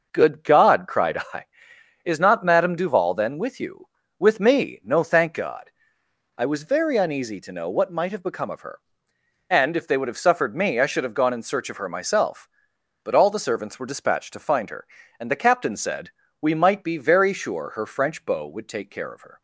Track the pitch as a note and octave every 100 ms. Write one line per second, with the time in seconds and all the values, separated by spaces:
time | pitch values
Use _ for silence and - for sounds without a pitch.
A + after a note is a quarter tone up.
0 | _ - D3+ C3 - D3+ F#3+ G#2 - -
1 | E2 D#2+ - - - _ - - _ _
2 | - D#3 F#3+ A3+ F3+ E3+ F3 E3 F3+ A2+
3 | F2 F#2 G#2+ D3 B3 - A#2 - - _
4 | _ _ G3 A3 G#3 C#4 D3+ B1+ G2 D3+
5 | D#3 E3 E3 - D#2 A1+ - _ _ _
6 | _ _ _ - B2+ D3 D3+ C#4+ D#4+ A#3+
7 | F3 C#3 A#2 G2 G2+ F2+ E2+ A#2 F#3+ E3+
8 | F3+ G3+ F3+ - A#2+ D#2+ - - _ _
9 | _ _ _ _ _ F3 C3+ E3 - C#3
10 | B2 A2 F3+ E3+ C3+ A2+ G3 A#2+ C#3+ -
11 | B2+ G#2+ B2+ A#2+ - C3+ - A2 F#2+ F2
12 | F2+ G#3+ - - - _ _ _ _ _
13 | - B2+ G3 G3+ - A2+ G#2 - B2+ C#3
14 | - D#2+ - G#2+ - C#3 F#2 - _ -
15 | - _ A#2 C#3 A#3+ B3 C3+ G2 F#2+ C#2+
16 | - _ _ _ D3+ D#3+ F3+ G3+ E3 E3
17 | C3+ F3+ G3 F#3+ - E2+ D2 - G#2+ -
18 | C#3 D#3+ - E2 D2+ F2 A2 G#2+ F#2+ -
19 | C#2+ A1+ - -